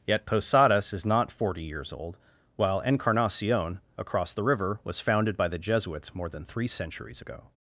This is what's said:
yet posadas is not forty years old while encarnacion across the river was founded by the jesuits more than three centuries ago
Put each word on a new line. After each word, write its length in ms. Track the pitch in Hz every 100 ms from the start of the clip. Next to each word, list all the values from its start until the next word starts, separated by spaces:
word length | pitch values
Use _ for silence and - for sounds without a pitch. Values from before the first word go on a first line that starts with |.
| -
yet 180 | 107
posadas 680 | - 110 - 135 135 104 -
is 120 | 98
not 260 | 104 113 120
forty 320 | - 107 85
years 300 | 80 76 67
old 240 | 69 82 90 _ _ _
while 260 | - 98 95
encarnacion 960 | 123 135 120 110 113 - 101 117 82 92 _ -
across 360 | 95 101 87
the 100 | -
river 360 | 110 123 95 104
was 160 | - 92
founded 380 | - 107 107 98
by 100 | 87
the 120 | 85
jesuits 540 | 98 113 95 76 -
more 160 | 92 87
than 140 | 76
three 240 | - 113 127
centuries 540 | - 82 - - -
ago 300 | - - - _